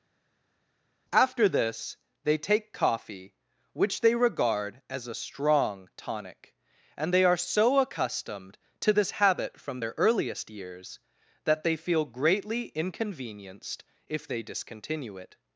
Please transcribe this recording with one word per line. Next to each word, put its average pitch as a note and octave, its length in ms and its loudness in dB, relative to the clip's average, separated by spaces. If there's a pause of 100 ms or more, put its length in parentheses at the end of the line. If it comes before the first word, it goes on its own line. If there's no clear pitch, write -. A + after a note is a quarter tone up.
(1120)
After A#3 360 4
this A#2+ 500 0 (260)
they D3+ 140 4
take G#3+ 360 0
coffee, A2 600 -2 (380)
which F#3+ 300 0
they A#3 140 6
regard A#2+ 760 0
as B2+ 180 -8
a A#2 60 -8
strong B2 800 0
tonic; - 580 -10 (440)
and F3 160 0
they F#3 100 6
are F3+ 140 6
so A#3+ 400 2
accustomed A2+ 800 -4 (220)
to G#3+ 120 4
this G3 200 2 (120)
habit F3+ 380 2
from B2+ 200 -8
their A2+ 200 -4
earliest F3 500 0
years, F#2 520 -12 (440)
that D#3 200 0
they E3 120 0
feel D#3+ 280 0
greatly F#3+ 640 -2
inconvenienced C3 1160 -8 (220)
if D3+ 220 -8
they A#2 160 -4
discontinue A2 760 -8
it. F#2 180 -16 (200)